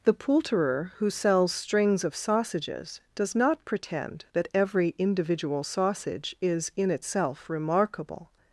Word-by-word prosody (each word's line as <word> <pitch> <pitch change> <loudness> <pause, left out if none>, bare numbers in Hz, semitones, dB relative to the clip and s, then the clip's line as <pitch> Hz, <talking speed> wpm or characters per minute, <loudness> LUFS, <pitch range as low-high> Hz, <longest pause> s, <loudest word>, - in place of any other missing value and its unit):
The 220 - +6
poulterer 190 - +1
who 210 -1 0
sells 185 -3 +4
strings 205 -2 +2
of 160 -5 -2
sausages 215 -7 -2
does 200 -1 -2
not 290 +7 +3
pretend 165 -7 -6
that 170 0 0
every 190 -3 +2
individual 170 -6 0
sausage 190 -1 -2
is 170 -3 0
in 195 -1 +2
itself 165 -2 -2
remarkable. 165 +1 -1
185 Hz, 125 wpm, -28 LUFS, 165-205 Hz, -, The